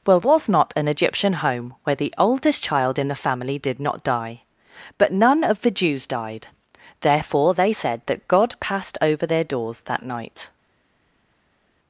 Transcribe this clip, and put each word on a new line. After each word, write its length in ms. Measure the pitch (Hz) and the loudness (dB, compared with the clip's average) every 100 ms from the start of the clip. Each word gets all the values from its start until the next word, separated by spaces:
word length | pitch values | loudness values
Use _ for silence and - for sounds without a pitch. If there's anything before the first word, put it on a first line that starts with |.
Well 140 | - 180 | 4 4
was 300 | 226 311 - | 4 2 4
not 240 | 170 - | 2 2
an 120 | - 147 | 0 -2
Egyptian 460 | 147 170 - 202 | 0 0 0 -2
home 420 | 165 151 123 120 - | 0 -2 -2 -8 -8
where 120 | - | -4
the 180 | 139 143 - | -2 -4 0
oldest 460 | 196 262 311 285 | 0 2 0 0
child 340 | - 147 127 135 | -2 0 0 0
in 100 | 139 | -2
the 80 | |
family 440 | 139 147 127 127 139 | -2 -4 -4 -6 -4
did 200 | 139 127 | -4 -4
not 240 | 143 - | -4 -4
die. 400 | - 120 113 117 _ _ _ - - _ | -2 -2 -4 -14 _ _ _ -20 -20 _
But 160 | - | 2
none 300 | 190 233 302 | 4 4 4
of 180 | 320 208 | 0 0
the 80 | 240 | 0
Jews 380 | 190 175 135 - | 0 -2 -2 -4
died. 400 | 123 110 110 - _ _ _ - _ | -6 -6 -12 -16 _ _ _ -20 _
Therefore, 520 | 151 147 - 147 151 | 2 2 2 2 2
they 200 | 185 196 | 4 0
said 320 | 214 143 117 - | 0 -2 -4 -4
that 200 | 131 - | -6 2
God 280 | 185 240 - | 2 2 -2
passed 360 | - 196 - - | -6 -6 -6 -2
over 260 | 156 151 165 | 0 0 0
their 160 | 165 | -2
doors 380 | 160 131 113 117 | -2 -4 -4 -8
that 240 | - 123 | -6 -6
night. 460 | 120 120 113 - - _ _ _ _ _ _ _ _ _ _ _ _ _ | -6 -10 -10 -12 -14 _ _ _ _ _ _ _ _ _ _ _ _ _